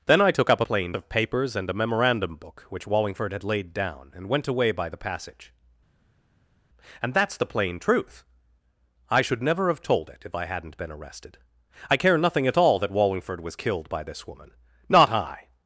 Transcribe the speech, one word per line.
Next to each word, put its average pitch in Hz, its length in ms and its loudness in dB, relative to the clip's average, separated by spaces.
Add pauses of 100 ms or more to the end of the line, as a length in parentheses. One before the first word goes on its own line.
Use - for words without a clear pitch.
Then 165 160 6
I 196 100 6
took 139 180 2
up 120 120 4
a 117 40 2
plain 95 340 -2
of - 160 -8
papers 117 460 -2
and 95 140 -4
a 90 60 -4
memorandum 110 640 0
book - 320 -20
which - 180 -10
Wallingford 101 460 -2
had 98 100 -8
laid 98 300 -4
down 73 400 -6
and 92 160 -12
went 143 180 -2
away 123 240 0
by 87 180 -4
the - 80 -12
passage. - 560 -10 (1500)
And 123 120 -6
that's 196 240 0
the - 80 -2
plain 90 340 -2
truth! - 440 -2 (880)
I 123 120 4
should 123 220 -4
never 170 240 0
have 170 140 -2
told 85 280 0
it - 160 -20
if 92 100 -10
I 87 100 -4
hadn't 85 320 -8
been 80 140 -8
arrested. - 460 -16 (520)
I 139 80 4
care 180 200 4
nothing 151 300 2
at 127 100 2
all 151 220 6
that 95 120 -2
Wallingford 95 500 0
was 82 140 -8
killed 87 340 -4
by 80 140 -6
this 76 240 -12
woman 73 240 -18 (380)
not 165 200 8
I! 104 380 -4 (200)